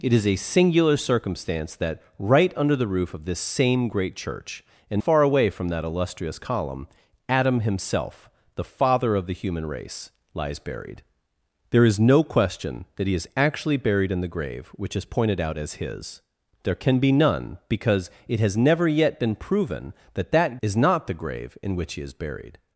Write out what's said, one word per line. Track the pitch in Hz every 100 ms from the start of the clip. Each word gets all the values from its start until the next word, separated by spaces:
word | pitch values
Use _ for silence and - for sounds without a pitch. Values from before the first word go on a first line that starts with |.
It | 127
is | 117
a | 101
singular | 95 - 185 180 165 160 143
circumstance | - 120 101 87 - 82 78
that | - 82 78 _ -
right | 101 139 185 -
under | 147
the | 139 113
roof | 92 90
of | 82
this | 80 85
same | - - 127 127 120
great | 104 92
church, | - - 53 - - _ _ _
and | 104
far | - 156
away | 143 139 110
from | - 87
that | 85
illustrious | 80 85 90 - 82 -
column, | - 120 73 67 67 _ _ _ -
Adam | 131 131 127
himself, | 110 95 - 90 64 - _ _ _ -
the |
father | 87 _ 131 127 117
of | 101 90
the |
human | 92 98 85
race, | 78 65 50 - - _ _
lies | - 73 73
buried. | - 60 50 - _ _ _ _ _ _ _
There | 120
is | 117 101
no | 113 143
question | 156 123 95 - 78 60 - -
that | 98
he |
is | 90 - -
actually | 147 - 156 143
buried | 113 101 95
in | 90
the | 90
grave | 87 71 60 -
which | - 98 98
is |
pointed | - - 110 92
out | 80 76
as | 76
his | - 71 50 - - _ _ _ _
there | -
can | 90 - 131
be | 135
none | 139 151 73 57 - _
because | 110 117 101 87 - -
it | 113
has | 110
never | 101 131 165 170
yet | 151 156 -
been | 117
proven | 104 - 202 156 67 67 - _
that | - 92
that | 160 165 123
is | 107 101
not | 151 170 -
the |
grave | 82 78 60 60 -
in | 95
which | 90 80
he | -
is | 69
buried. | - 78 57 58 - _